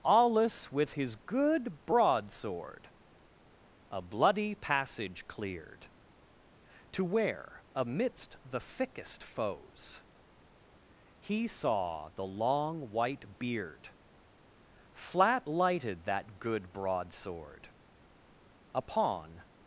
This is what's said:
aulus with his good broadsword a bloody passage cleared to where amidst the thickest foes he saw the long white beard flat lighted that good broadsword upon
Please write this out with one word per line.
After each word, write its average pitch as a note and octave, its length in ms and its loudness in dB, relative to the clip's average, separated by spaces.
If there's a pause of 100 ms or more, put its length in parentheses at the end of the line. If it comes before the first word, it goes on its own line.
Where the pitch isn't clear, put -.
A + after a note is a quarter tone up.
aulus A3 680 6
with C#3+ 220 2
his B2+ 220 -2
good B3 720 0
broadsword A2+ 1040 2 (1000)
a F#2+ 100 -4
bloody E3+ 540 2
passage C3 720 -4
cleared F#2+ 640 -8 (1000)
to F#3+ 120 0
where E3+ 580 -2 (120)
amidst C3+ 680 -2
the B2+ 160 -6
thickest - 640 -8
foes - 840 -6 (1160)
he G#3+ 280 -2
saw F2 680 0
the F#2+ 100 -4
long C3+ 680 0
white A2+ 480 -2
beard G#2+ 500 -4 (1040)
flat G3 560 4
lighted D3+ 560 0
that G2+ 340 -2
good G#2+ 340 -2
broadsword F2+ 1000 -6 (1040)
upon F#2 680 -2 (240)